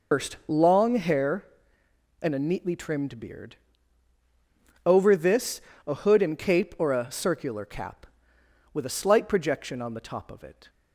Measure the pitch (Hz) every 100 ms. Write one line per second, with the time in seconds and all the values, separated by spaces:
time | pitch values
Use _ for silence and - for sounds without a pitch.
0 | _ 135 - - - 156 165 190 233 247
1 | 170 143 139 190 - _ _ _ _ _
2 | _ _ 170 139 147 180 180 170 - 147
3 | 139 120 101 - 110 - _ _ _ _
4 | _ _ _ _ _ _ _ _ 170 185
5 | 196 190 175 233 - - - - - 139
6 | 202 214 175 156 - 175 170 - 156 127
7 | 123 - - 165 139 107 101 - 95 -
8 | - _ _ _ _ _ _ 156 127 -
9 | 190 220 - 202 151 135 - 127 120 113
10 | - 117 - 101 69 - - _ _